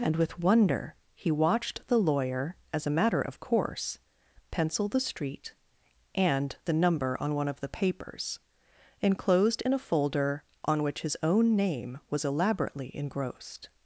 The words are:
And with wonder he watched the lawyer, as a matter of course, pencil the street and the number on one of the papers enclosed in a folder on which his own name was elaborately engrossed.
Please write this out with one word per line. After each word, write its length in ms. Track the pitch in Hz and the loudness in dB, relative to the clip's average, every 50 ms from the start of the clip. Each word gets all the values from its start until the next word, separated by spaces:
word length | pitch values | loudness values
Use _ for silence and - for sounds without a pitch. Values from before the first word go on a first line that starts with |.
And 140 | 240 - 156 | 0 0 2
with 240 | 160 165 - - - | 0 0 -2 -2 0
wonder 560 | 170 180 220 233 214 170 139 - - 156 - _ _ _ _ | 2 4 6 6 6 4 2 0 -4 -8 -14 _ _ _ _
he 180 | _ - 170 | _ -2 0
watched 560 | 156 147 156 160 196 233 - - - - - | 2 4 4 2 2 0 -2 -6 -10 -12 -2
the 120 | - 247 233 | 0 2 4
lawyer, 560 | 196 160 143 143 131 127 127 127 135 165 190 _ _ _ - | 4 4 2 2 0 -2 -2 -2 -2 -4 -6 _ _ _ -6
as 140 | 151 - | -2 0
a 80 | 151 147 | 0 2
matter 260 | 156 185 233 208 147 | 2 2 2 2 0
of 180 | - - - - | -2 -2 -6 -10
course, 600 | - - 240 214 147 - - - - - - - _ _ _ _ _ _ _ - _ _ | -2 0 2 2 2 0 -4 -6 -8 -8 -10 -12 _ _ _ _ _ _ _ -20 _ _
pencil 380 | - - 160 160 - - 202 208 | -2 -2 -2 0 0 -2 -2 0
the 100 | - 262 | 0 -2
street 540 | - - - - 147 135 135 - - - _ _ _ _ _ _ _ _ _ _ _ _ _ | -2 -2 -6 -6 -6 -6 -6 -10 -14 -18 _ _ _ _ _ _ _ _ _ _ _ _ _
and 400 | 185 190 170 139 135 143 139 - - _ | 0 2 2 2 0 -2 -4 -6 -8 _
the 80 | - 156 | -2 0
number 420 | 160 175 175 170 139 131 131 127 - | 2 2 2 2 2 0 -2 -2 -2
on 140 | 143 147 151 | -2 -2 -2
one 120 | 143 143 | -2 -2
of 140 | 143 139 - | -2 -4 -6
the 80 | - 135 | -8 -10
papers 720 | - - 202 185 180 _ - - - - - - - - _ _ _ _ _ _ _ _ - - _ _ | -4 -2 -2 -2 -2 _ -10 -14 -10 -10 -8 -8 -8 -12 _ _ _ _ _ _ _ _ -20 -20 _ _
enclosed 600 | - 196 196 - - - 180 180 202 226 226 - - | 0 0 0 2 2 4 4 4 4 2 0 0 -2
in 80 | 254 262 | -2 -2
a 60 | 262 | -2
folder 640 | - - 170 151 143 143 139 143 139 139 143 147 _ _ _ _ - | -2 0 0 2 2 2 0 0 0 0 -2 -6 _ _ _ _ -2
on 180 | - 151 151 147 | -2 0 0 0
which 180 | 143 143 - | -2 -2 -2
his 140 | - 151 - - - | -4 -4 -4 -2 0
own 320 | 160 180 220 233 226 226 | 2 4 4 4 4 4
name 440 | 202 196 196 151 123 - 120 127 139 _ _ | 2 2 0 -2 -4 -6 -8 -10 -12 _ _
was 160 | 147 147 - | -4 -2 0
elaborately 680 | 139 139 151 180 214 220 185 147 - - 139 131 - - | 0 0 0 0 0 0 0 -2 -4 -4 -8 -10 -8 -6
engrossed. 760 | - 143 139 - 139 135 123 - - - - - - - - _ _ _ | -6 -6 -4 -4 -4 -4 -4 -6 -10 -14 -16 -16 -16 -18 -20 _ _ _